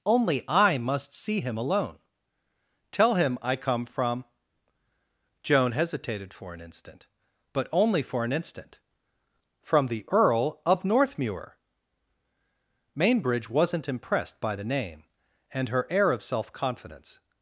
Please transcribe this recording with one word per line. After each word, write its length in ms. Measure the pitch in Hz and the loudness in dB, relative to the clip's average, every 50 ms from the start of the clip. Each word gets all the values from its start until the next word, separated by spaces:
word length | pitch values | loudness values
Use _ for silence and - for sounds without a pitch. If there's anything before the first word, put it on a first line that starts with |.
| _ | _
Only 380 | 208 226 247 240 190 147 120 - | 2 2 4 4 2 0 -2 -2
I 300 | - 143 185 208 196 156 | 0 2 4 4 4 2
must 360 | 123 117 123 139 139 - - - | 0 0 0 -2 -2 -4 -8 -10
see 280 | - - - 214 208 | -10 -6 -4 -4 -2
him 160 | 123 127 110 | -2 -4 -4
alone. 420 | 110 120 143 180 208 156 92 82 - _ _ _ _ _ _ _ _ _ _ _ _ _ _ _ _ _ _ | -4 -2 -2 0 -2 -2 -4 -8 -16 _ _ _ _ _ _ _ _ _ _ _ _ _ _ _ _ _ _
Tell 240 | - - 208 240 220 | 2 4 4 4 6
him 220 | 180 165 131 123 - | 4 2 2 0 -2
I 140 | - 123 135 | -2 -2 -2
come 300 | 127 - 139 123 120 120 | 0 0 0 0 0 -2
from" 400 | - - - 127 120 120 123 127 _ _ _ _ _ _ _ _ _ _ _ _ _ _ _ _ _ _ _ _ _ _ _ - | -4 -2 -2 0 0 0 -4 -8 _ _ _ _ _ _ _ _ _ _ _ _ _ _ _ _ _ _ _ _ _ _ _ 0
Joan 280 | - 147 135 127 123 | 2 4 4 4 2
hesitated 640 | 113 135 170 165 - 123 - - 110 101 98 92 - | 0 -2 -2 -2 -4 -8 -6 -6 -8 -8 -8 -12 -14
for 200 | - 101 90 85 | -14 -14 -14 -12
an 80 | 82 | -12
instant, 460 | 85 82 - - - - 73 - - _ _ _ _ _ _ _ _ _ _ | -14 -16 -16 -18 -18 -18 -20 -20 -20 _ _ _ _ _ _ _ _ _ _
but 160 | 139 123 - | -4 -4 0
only 300 | - 175 208 233 208 160 | 2 2 2 4 2 0
for 220 | 127 - - 123 117 | -2 -2 -2 -2 -2
an 80 | 117 | 0
instant 480 | 131 165 175 - - - 80 _ - _ _ _ _ _ _ _ _ _ _ _ _ _ _ _ _ _ | -2 -4 -4 -6 -12 -12 -14 _ -20 _ _ _ _ _ _ _ _ _ _ _ _ _ _ _ _ _
"from 260 | _ - - 151 135 | _ 2 2 2 4
the 180 | 120 117 110 98 - | 2 -4 -6 -4 0
Earl 520 | 185 214 220 151 117 113 123 156 151 _ _ | 2 4 4 4 4 2 2 0 -4 _ _
of 180 | 165 185 175 - | 0 0 2 2
Northmuir." 760 | 190 214 254 277 262 - - 131 110 95 82 - - _ _ _ _ _ _ _ _ _ _ _ _ _ _ _ _ _ _ _ _ _ _ _ _ _ _ _ _ _ | 0 2 2 2 0 0 -4 -4 -4 -4 -6 -10 -14 _ _ _ _ _ _ _ _ _ _ _ _ _ _ _ _ _ _ _ _ _ _ _ _ _ _ _ _ _
Mainbridge 540 | 135 165 220 254 233 135 127 120 120 113 107 | 0 2 4 4 4 2 2 0 0 -2 0
wasn't 380 | 113 147 170 165 - 165 - | 2 2 2 2 0 -4 -4
impressed 520 | - 127 120 - - 208 151 90 - - _ | -4 -6 -6 -2 -2 -2 -2 -2 -4 -8 _
by 160 | - 110 104 | -4 -4 -4
the 100 | 98 101 | -4 -4
name 400 | 113 135 139 113 87 80 78 _ _ _ _ _ _ _ _ _ _ | -4 -2 -2 -4 -6 -10 -16 _ _ _ _ _ _ _ _ _ _
and 160 | - 135 131 110 | -4 -4 -4 0
her 180 | 123 127 123 - | 0 -2 -2 0
air 220 | 170 196 202 180 | 2 2 4 4
of 100 | 131 110 | 2 0
self 300 | - - 127 113 107 - | -2 -4 -4 -4 -4 -6
confidence. 680 | - - 143 131 120 - - 85 76 69 - - - - _ _ _ _ | -6 -4 -4 -4 -4 -6 -12 -16 -16 -16 -16 -18 -18 -18 _ _ _ _